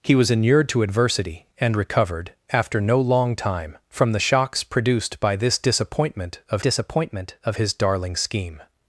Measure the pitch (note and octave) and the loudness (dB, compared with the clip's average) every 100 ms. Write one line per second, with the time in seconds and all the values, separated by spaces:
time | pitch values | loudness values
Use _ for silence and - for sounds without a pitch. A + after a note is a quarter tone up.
0 | - C3+ A#2+ A2+ A2+ C#3+ C#3+ B2 G#2 G2+ | 4 4 6 4 4 4 4 0 0 2
1 | A#2+ - F2+ E2 _ _ A#2+ G#2+ G2 - | 0 0 -6 -10 _ _ -2 0 0 0
2 | G2 E2 F2+ _ _ B2+ - A2 G2+ B2+ | 0 -4 -10 _ _ -2 0 -2 2 2
3 | B2+ B2+ B2 A#2 G#2 F2+ D#2 - _ - | 2 2 2 -2 -4 -4 -8 -16 _ 0
4 | A#2+ G#2+ - C3+ C3 - - C3 A#2+ A#2+ | 0 2 2 2 2 -4 -2 -2 0 0
5 | - - G#2+ G2 A#2+ - C3 - - - | -2 -2 -2 0 -2 0 0 0 -2 -2
6 | D3+ - F2+ - _ G2+ C3+ - - D#3+ | -2 -4 -10 -12 _ -2 0 -2 -2 -4
7 | E3 G2+ F#2 - - G#2+ G#2+ - G2 F#2+ | -4 -6 -10 -8 -6 -2 -2 0 0 0
8 | F2+ F2+ - G#2+ F2+ D#2 - _ | -2 -6 -4 -4 -6 -12 -20 _